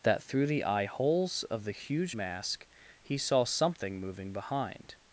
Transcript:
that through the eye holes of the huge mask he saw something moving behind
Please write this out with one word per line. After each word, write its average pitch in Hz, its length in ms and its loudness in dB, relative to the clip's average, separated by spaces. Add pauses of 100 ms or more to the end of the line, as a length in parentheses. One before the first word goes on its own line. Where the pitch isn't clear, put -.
that 110 200 4
through 139 240 2
the 147 160 0
eye 101 220 2
holes 165 640 2
of 110 120 -4
the 104 80 -2
huge 151 460 -2
mask 92 520 -4 (360)
he 139 160 -2
saw 135 260 4
something 117 560 0
moving 95 320 -6
behind 107 640 -6 (160)